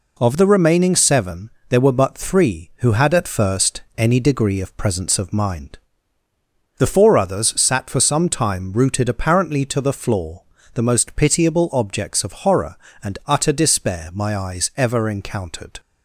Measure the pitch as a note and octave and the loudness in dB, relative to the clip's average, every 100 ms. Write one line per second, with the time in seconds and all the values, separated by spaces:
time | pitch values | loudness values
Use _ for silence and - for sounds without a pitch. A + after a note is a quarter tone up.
0 | _ _ A#2+ C#3+ G3 G3+ D#3+ F3 F#3 E3+ | _ _ 0 2 4 6 4 4 4 2
1 | - C#3 F#2 E2+ G#2+ _ _ B2 C#3 B2+ | 2 2 0 -10 -14 _ _ 2 4 2
2 | C3+ - - F#3+ D3+ E2 E2+ - B2 G#2+ | 0 -2 -2 2 2 -2 -14 -2 0 2
3 | D3 E3+ - - G2 F#2+ - - - - | 2 2 0 -2 -2 0 -2 -4 -16 -2
4 | A2+ B2 B2+ C3 G#2+ G2 F#2 - G#2+ F2 | 2 4 2 2 0 -2 -8 -4 -4 -2
5 | F#2 - F2+ G#2 G2+ E2+ C#2 - _ _ | -4 -4 -2 -2 -2 -6 -12 -20 _ _
6 | _ _ _ _ _ _ _ _ C3 F#3+ | _ _ _ _ _ _ _ _ 0 4
7 | A3 C#3+ F#2 G2 A2+ - - C3 - C3 | 6 6 2 -2 -2 0 0 -2 -2 -2
8 | - D3 F3 - A2+ F#2 F#2 G#2 C3+ - | 0 0 -2 0 -2 -2 -4 0 0 2
9 | A#2+ - D#3 F3+ E3 C#3+ C3+ C#3+ C3 - | -2 0 0 0 0 -4 -2 -2 -2 -2
10 | - G#2 D#2+ F2 _ _ - - A#2 A#2+ | -2 -2 -4 -14 _ _ -10 -2 0 0
11 | - - D3 - E3 E3 F3 C3 G2 A2 | -2 0 0 2 0 0 0 -2 -4 -6
12 | F#2+ - G2+ - G3 E3+ D#2 - - - | -6 -6 -8 -4 0 0 -2 -12 -20 -12
13 | G2+ F#2+ - C#3+ - C#3+ D#3+ - - F2 | -10 -10 -4 0 0 0 0 0 -2 -6
14 | E2 F#2+ G#2 G#2 F#2+ F2+ - - B2 A#2+ | -10 -6 -4 -4 -6 -6 -8 -2 -2 0
15 | A2 G2+ - G#2 F2 - - - _ _ | -2 -4 -6 -10 -10 -14 -16 -20 _ _